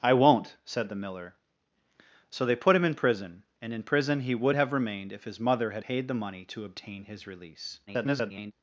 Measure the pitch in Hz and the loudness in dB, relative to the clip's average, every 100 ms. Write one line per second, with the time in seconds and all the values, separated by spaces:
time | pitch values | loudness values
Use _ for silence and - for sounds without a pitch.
0 | 123 127 139 120 98 - - 123 104 101 | 6 8 8 8 2 -16 -8 -6 -4 -6
1 | 101 92 87 _ _ _ _ _ _ _ | -8 -10 -14 _ _ _ _ _ _ _
2 | _ _ _ - 123 120 190 185 175 147 | _ _ _ -2 2 4 6 6 4 2
3 | 127 104 92 87 _ _ 117 117 104 143 | 2 2 -4 -16 _ _ -8 -8 0 0
4 | 139 143 127 120 131 143 135 139 117 98 | 2 -2 -2 0 2 2 2 0 -2 -4
5 | 98 101 113 98 120 123 113 104 104 127 | -10 -12 -12 -4 0 2 0 -4 -6 -6
6 | 127 123 104 92 92 113 101 92 - 101 | -4 -4 -6 -10 -14 -12 -12 -14 -14 -14
7 | 101 104 101 90 85 78 - - - 104 | -14 -14 -14 -16 -16 -14 -14 -14 -6 -4
8 | 127 139 107 98 104 _ | -2 -2 -4 -6 -14 _